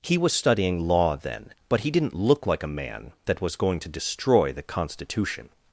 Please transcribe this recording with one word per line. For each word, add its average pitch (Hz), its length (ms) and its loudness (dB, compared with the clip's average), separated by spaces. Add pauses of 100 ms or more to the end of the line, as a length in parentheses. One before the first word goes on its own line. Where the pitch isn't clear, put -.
He 175 160 2
was 170 160 2
studying 92 560 2
law 85 300 4
then, 62 320 -10 (180)
but 120 140 2
he 135 100 -2
didn't 151 240 0
look 110 320 2
like 82 160 0
a 78 40 -6
man 73 440 -8 (140)
that - 160 -2
was 87 140 -4
going 92 260 0
to - 80 -12
destroy 76 640 2
the 69 100 -10
constitution. - 880 -6 (240)